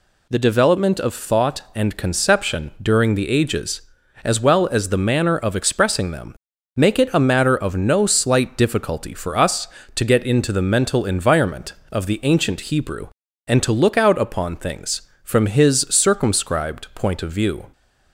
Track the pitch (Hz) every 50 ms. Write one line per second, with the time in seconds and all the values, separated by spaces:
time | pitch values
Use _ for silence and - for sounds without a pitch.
0 | _ _ _ _ _ _ 123 117 120 117 107 120 123 151 180 190 196 196 190 -
1 | - 120 - - - - 113 110 123 139 143 - - - - 110 107 107 - -
2 | - 90 85 - - - 196 196 - - - 85 78 76 - - - 110 110 113
3 | 117 113 107 98 98 - 123 143 160 - - 78 - - - - - _ _ _
4 | _ _ _ - - - 113 110 117 139 160 190 180 - 127 110 98 92 101 95
5 | 95 107 127 151 165 170 165 - - 107 95 95 - - - - 190 220 - -
6 | 98 87 80 67 58 57 - - _ _ _ _ _ _ _ 123 147 202 220 -
7 | 254 254 - 165 131 127 127 127 131 131 127 - 104 98 87 95 95 110 156 202
8 | 214 196 - - - 127 127 131 127 - - - 120 117 - 107 - - 82 -
9 | - - - - - 90 78 107 147 185 - - - - - - - - - -
10 | 117 110 123 120 - 127 123 123 104 - 101 98 92 95 107 120 131 - - 123
11 | - 98 92 90 85 117 151 165 131 92 76 - - - - - _ - - 110
12 | 92 95 107 - - 135 165 160 - - 92 - - - 151 151 143 - 76 55
13 | - 107 - _ _ _ _ _ _ - 120 120 - - 113 113 160 214 - 233
14 | 220 214 190 92 92 - - 95 87 87 85 - - 92 71 - - - - -
15 | - _ _ _ _ - - 113 110 104 104 139 151 143 135 123 - - - -
16 | - 190 202 202 151 113 95 - - - 85 78 76 78 78 - - - - -
17 | - 101 90 - - 82 82 98 110 101 78 - - - _ _ _ _ _ _
18 | _ _